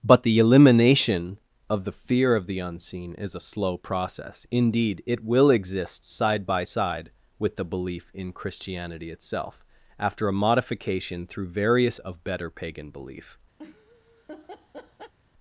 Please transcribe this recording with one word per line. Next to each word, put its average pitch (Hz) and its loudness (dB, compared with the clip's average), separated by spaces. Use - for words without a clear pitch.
But - 6
the 113 4
elimination 117 6
of 104 -2
the 98 -6
fear 127 0
of 95 -4
the 95 -6
unseen 87 -10
is 98 -8
a 90 -8
slow 92 -4
process; - -8
indeed, 117 0
it 117 -4
will 127 4
exist 92 -2
side 107 -2
by 92 -2
side 87 -6
with 104 -4
the 95 -4
belief 90 -6
in 92 -10
Christianity 87 -10
itself, - -10
after 104 -2
a 95 0
modification 101 -2
through 98 -10
various 113 2
of 90 -14
better 90 -8
pagan 78 -12
belief. 67 -16